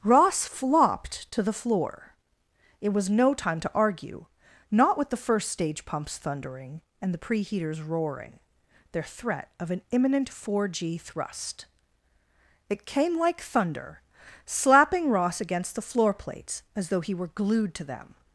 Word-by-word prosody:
Ross 285 - +7
flopped 270 +5 +2
to 225 - -1
the 220 +2 0
floor. 220 +1 -2 0.7
It 205 0 0
was 200 -1 +1
no 250 +6 +5
time 165 -10 -2
to - - -4
argue, 215 -5 0 0.4
not 240 +5 +6
with 290 -1 -2
the 245 - -2
first 230 -3 0
stage 155 -4 -3
pumps 150 -1 -6
thundering 135 0 -8 0.2
and 185 -2 -2
the 170 - -14
preheaters 195 -8 -3
roaring 160 -2 -5 0.5
their - - -3
threat - - -6
of 175 - -7
an 180 +1 -3
imminent 265 +1 +3
four 205 -1 -2
G 165 -1 -4
thrust. 165 - -8 1.0
It 205 0 -4
came 320 +4 +1
like 340 +1 +1
thunder, 205 - -2 0.4
slapping 290 +4 +6
Ross 180 -4 +1
against 180 0 -4
the 230 - -4
floor 220 -2 +2
plates - - -9
as 195 -5 -4
though 190 - +1
he 195 +3 -4
were 180 0 -5
glued 205 +2 0
to 175 - -7
them. 130 -5 -12
205 Hz, 155 wpm, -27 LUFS, 170-245 Hz, 1.0 s, Ross